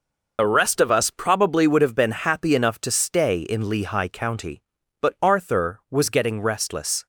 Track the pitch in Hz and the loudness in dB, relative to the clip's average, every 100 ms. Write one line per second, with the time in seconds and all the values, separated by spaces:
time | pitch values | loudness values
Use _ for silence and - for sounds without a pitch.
0 | _ _ _ - 107 123 190 - 139 110 | _ _ _ -2 2 2 2 0 2 2
1 | - - - 190 202 160 160 151 143 113 | 0 -4 0 2 2 4 4 4 2 2
2 | 113 110 165 156 165 135 120 113 - - | 0 0 -4 -2 0 2 2 -2 -4 -2
3 | - 175 143 90 80 110 104 107 95 104 | -2 0 0 0 -2 -4 -2 -2 -2 -4
4 | 92 - 117 113 85 71 _ _ _ _ | -4 -6 -6 -6 -10 -12 _ _ _ _
5 | 147 - 180 196 - 104 85 98 _ 135 | -4 0 0 0 0 -2 -2 -6 _ -2
6 | 143 135 113 107 107 107 - 80 - - | 0 0 0 -2 -4 -4 -6 -6 -6 -8